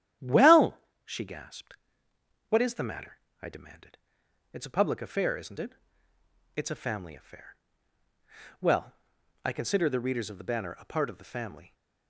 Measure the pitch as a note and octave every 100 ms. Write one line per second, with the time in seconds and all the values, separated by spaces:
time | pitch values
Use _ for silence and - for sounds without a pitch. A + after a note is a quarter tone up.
0 | _ _ B2+ C#3 C#4+ E4 D#3+ - _ _
1 | - - G2 E2 - - - - _ _
2 | _ _ _ _ _ A3 B3 B3 A#2+ D2+
3 | - - _ _ - D#2+ D#2+ E2 - -
4 | _ _ _ _ _ B2 C3 E3+ F#3 A#2+
5 | G#2+ G#3 E3+ E2 E2+ G#2+ A3+ _ _ _
6 | _ _ _ _ _ - D3 D#3 B2+ G#2+
7 | F2 D2 - - - - _ _ _ _
8 | _ _ _ - - - F3+ A2 - _
9 | _ _ _ _ C3 B2+ A#2+ G3 E3 B2
10 | B2 B2 G#2 F#2 F#2 A#2 F#2+ - - D#3+
11 | C3+ F#2+ G2 B2 A2 D2+ F2 _ _ _